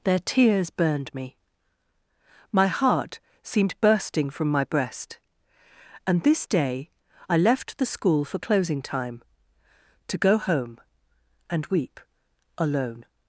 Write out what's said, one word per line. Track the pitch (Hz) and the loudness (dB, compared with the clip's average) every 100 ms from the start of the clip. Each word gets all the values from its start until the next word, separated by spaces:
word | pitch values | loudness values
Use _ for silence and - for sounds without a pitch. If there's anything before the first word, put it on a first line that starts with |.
Their | - 185 | 0 -2
tears | - - 240 196 175 | 0 4 4 4 -2
burned | - 165 147 135 | 0 0 0 -6
me, | 131 131 _ _ _ _ _ _ _ _ _ _ _ _ | -10 -12 _ _ _ _ _ _ _ _ _ _ _ _
my | 190 190 | 2 2
heart | - 262 160 - - _ _ | 2 2 2 -2 -12 _ _
seemed | - 214 196 - | -4 0 0 2
bursting | 214 214 - 165 139 | 4 4 0 -4 -4
from | - 151 | -2 0
my | 147 | 0
breast, | 139 151 123 - - - _ _ _ _ _ - - - | 0 -2 -2 -8 -16 -18 _ _ _ _ _ -20 -20 -8
and | - 180 | 0 2
this | 277 311 | 2 2
day | - 185 135 127 147 _ _ _ - | 0 0 0 -4 -10 _ _ _ 0
I | 170 | 2
left | 190 254 - - | 4 2 -4 -6
the | 262 | -6
school | - 190 151 | 0 0 2
for | 143 180 | -2 -8
closing | - 202 165 143 | -2 0 0 -4
time | - 135 123 117 _ _ _ _ _ _ _ _ - | -4 -6 -6 -10 _ _ _ _ _ _ _ _ -10
to | - | 0
go | 190 214 | 2 2
home | 208 151 120 117 _ _ _ _ _ _ _ | 2 -2 -2 -14 _ _ _ _ _ _ _
and | 165 147 | -6 0
weep | 190 127 - _ _ _ _ _ - | -2 -2 -12 _ _ _ _ _ -4
alone. | 156 143 127 117 - _ | -2 0 -4 -8 -18 _